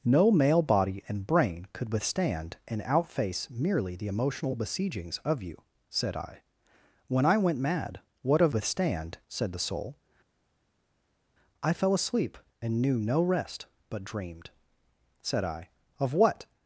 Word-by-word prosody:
No 170 Hz, -, +7 dB
male 160 Hz, -2 st, +6 dB
body 100 Hz, -6 st, +2 dB
and 100 Hz, -2 st, -5 dB
brain 85 Hz, +1 st, +2 dB
could 115 Hz, -3 st, -6 dB
withstand 105 Hz, -, -1 dB
and 110 Hz, -2 st, -4 dB
outface 140 Hz, -, 0 dB
merely 125 Hz, -, -1 dB
the 105 Hz, +4 st, -7 dB
emotional 130 Hz, +6 st, -1 dB
besiegings 110 Hz, -, -3 dB
of 150 Hz, -6 st, -1 dB
you.' 85 Hz, -3 st, -11 dB, 0.3 s
Said -, -, -1 dB
I: -, -, -10 dB, 0.7 s
'When 130 Hz, 0 st, +2 dB
I 160 Hz, -, +6 dB
went 180 Hz, -9 st, +2 dB
mad, 150 Hz, +6 st, -2 dB, 0.2 s
what 145 Hz, +6 st, +4 dB
of 160 Hz, -8 st, +5 dB
withstand?' 105 Hz, -, -1 dB
Said -, -, -3 dB
the 90 Hz, -, -8 dB
Soul: -, -, -3 dB, 1.7 s
'I 155 Hz, -, +3 dB
fell 190 Hz, +3 st, +2 dB
asleep, 205 Hz, +2 st, 0 dB, 0.2 s
and 115 Hz, 0 st, -1 dB
knew 130 Hz, -1 st, +2 dB
no 120 Hz, +10 st, +2 dB
rest, 180 Hz, -1 st, -1 dB, 0.2 s
but 110 Hz, -3 st, -7 dB
dreamed.' 90 Hz, -5 st, -9 dB, 0.7 s
Said -, -, -1 dB
I: 85 Hz, +3 st, -7 dB, 0.3 s
'Of 135 Hz, -1 st, 0 dB
what? 220 Hz, +7 st, +4 dB
125 Hz, 145 wpm, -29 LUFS, 100-165 Hz, 1.7 s, No